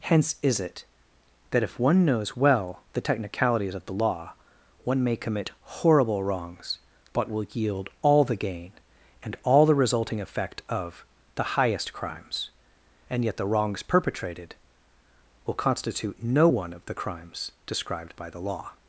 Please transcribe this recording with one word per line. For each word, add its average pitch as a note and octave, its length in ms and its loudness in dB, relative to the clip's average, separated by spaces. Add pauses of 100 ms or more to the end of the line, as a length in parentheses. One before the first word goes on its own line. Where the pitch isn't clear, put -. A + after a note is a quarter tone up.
Hence D#3+ 400 2
is C3 180 2
it, - 260 -8 (640)
that B2 120 2
if - 160 -6
one E3+ 260 6
knows A#2 300 0
well A#2+ 480 2 (100)
the A#2+ 80 -2
technicalities A2 760 -2
of F#2 100 -10
the - 80 -8
law, F#2+ 400 -2 (500)
one C3 200 0
may A#2+ 120 2
commit G#2 360 -4 (100)
horrible A#2+ 640 4
wrongs F2+ 560 -4 (340)
but A2 160 0
will G#2+ 140 -2
yield G2+ 460 -4 (120)
all D3 220 6
the A#2+ 120 0
gain F#2 380 -8 (500)
and G#2+ 200 -6
all C#3 220 8
the D3+ 100 6
resulting A#2 440 0
effect - 500 -6
of F2+ 360 -6 (300)
the B2 80 -4
highest A#2 500 0
crimes, - 560 -10 (600)
and A#2+ 140 -2
yet A2+ 140 -2
the G#2 80 -2
wrongs G#2 380 0
perpetrated F2+ 720 -2 (880)
will G#2+ 80 -4
constitute - 680 -4
no C3 260 4
one F#2+ 280 2
of F2 120 -18
the - 80 -8
crimes E2+ 580 -8 (140)
described E2+ 500 -8
by E2+ 140 -12
the F2 100 -14
law. F#2 340 -6 (160)